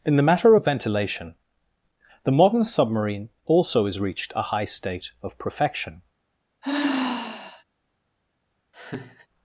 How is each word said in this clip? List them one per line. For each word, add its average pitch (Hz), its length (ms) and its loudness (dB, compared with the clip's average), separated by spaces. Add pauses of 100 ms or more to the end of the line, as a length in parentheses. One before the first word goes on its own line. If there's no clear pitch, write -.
In 147 120 2
the 143 80 4
matter 180 320 6
of 208 100 6
ventilation 104 720 -2 (880)
the 131 80 0
modern 202 320 4
submarine 110 680 0 (160)
also 160 380 2
has 98 140 -4
reached 98 380 -4
a - 160 -4
high 107 140 -2
state - 460 -8 (120)
of - 160 -12
perfection. - 640 -6 (3500)